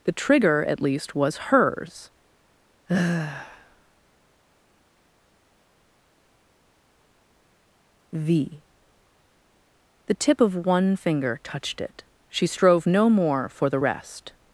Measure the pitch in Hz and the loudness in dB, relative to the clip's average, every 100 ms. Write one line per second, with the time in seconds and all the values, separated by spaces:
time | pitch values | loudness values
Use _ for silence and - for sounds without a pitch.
0 | - - - 285 196 151 - - 143 135 | -4 -4 2 4 4 2 0 -2 -2 -2
1 | - 147 143 - - 269 165 - - - | -6 -2 -2 -2 2 4 4 -2 -12 -16
2 | - _ _ _ _ _ _ _ _ 180 | -20 _ _ _ _ _ _ _ _ -2
3 | 175 170 151 139 - - - _ _ _ | 0 -2 -6 -10 -16 -20 -20 _ _ _
4 | _ _ _ _ _ _ _ _ _ _ | _ _ _ _ _ _ _ _ _ _
5 | _ _ _ _ _ _ _ _ _ _ | _ _ _ _ _ _ _ _ _ _
6 | _ _ _ _ _ _ _ _ _ _ | _ _ _ _ _ _ _ _ _ _
7 | _ _ _ _ _ _ _ _ _ _ | _ _ _ _ _ _ _ _ _ _
8 | _ 165 151 165 131 - _ _ _ _ | _ -6 0 0 0 -10 _ _ _ _
9 | _ _ _ _ _ _ _ _ _ _ | _ _ _ _ _ _ _ _ _ _
10 | - 208 - 294 220 180 170 180 190 190 | -6 -2 0 4 2 2 0 2 2 0
11 | 175 151 131 113 - 139 - - - - | -2 -2 -2 -6 -8 -10 -10 -8 -10 -12
12 | _ _ _ - 175 - 185 175 170 190 | _ _ _ -4 -4 4 4 4 2 2
13 | 226 214 165 139 117 - 139 135 135 92 | 4 2 2 0 -4 -4 -2 0 -2 -2
14 | - - - _ _ | -10 -20 -20 _ _